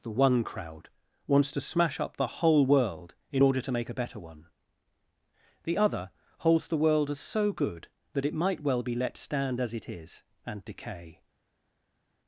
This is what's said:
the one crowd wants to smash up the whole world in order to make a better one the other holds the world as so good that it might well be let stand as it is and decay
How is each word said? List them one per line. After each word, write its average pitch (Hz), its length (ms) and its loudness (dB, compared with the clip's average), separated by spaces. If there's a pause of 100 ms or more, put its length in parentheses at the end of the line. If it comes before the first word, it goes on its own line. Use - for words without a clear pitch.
the 113 80 -6
one 123 320 4
crowd 80 460 -8 (380)
wants 139 240 4
to 139 100 -4
smash 165 380 0
up 143 160 -6
the - 240 -4
whole 156 260 6
world 104 500 0 (160)
in 135 120 4
order 135 220 4
to 131 100 -4
make 120 160 -2
a 107 60 -8
better 120 240 -6
one 82 280 -14 (1200)
the 170 140 0
other 123 320 0 (300)
holds 165 280 4
the 160 80 0
world 151 320 4
as 147 100 -4
so 208 320 -2
good 101 380 -4 (240)
that 135 140 -2
it 156 80 -2
might 170 260 0
well 131 220 0
be 120 120 -2
let 123 220 -2
stand 135 420 -2
as 117 140 -2
it 117 160 -6
is 85 340 -10 (220)
and 104 200 -8
decay 87 580 -12 (1040)